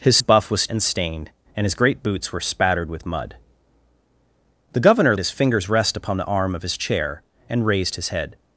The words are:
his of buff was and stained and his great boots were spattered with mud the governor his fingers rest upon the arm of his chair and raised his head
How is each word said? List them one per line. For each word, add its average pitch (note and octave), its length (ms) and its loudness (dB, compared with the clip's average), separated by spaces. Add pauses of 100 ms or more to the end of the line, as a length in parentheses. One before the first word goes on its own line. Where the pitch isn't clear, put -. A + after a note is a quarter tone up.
his C3 160 4
of - 100 0
buff A2 240 4
was G#2 160 0
and A2 160 -4
stained D#2+ 480 -4 (260)
and G#2+ 100 -2
his F#2+ 100 -2
great C3+ 260 2
boots G2 320 -4
were F2+ 80 -6
spattered F2 480 0
with E2 160 -10
mud D#2+ 300 -6 (1400)
the B2+ 60 0
governor E3 380 6
his F#2 140 -4
fingers A2 400 0
rest A2 260 2
upon G2 220 -4
the - 80 -4
arm F#2+ 280 -2
of E2+ 60 -6
his F2+ 160 -8
chair D2+ 460 -4 (260)
and A#2 160 -2
raised G2 300 0
his - 160 -8
head D#2 260 -6 (220)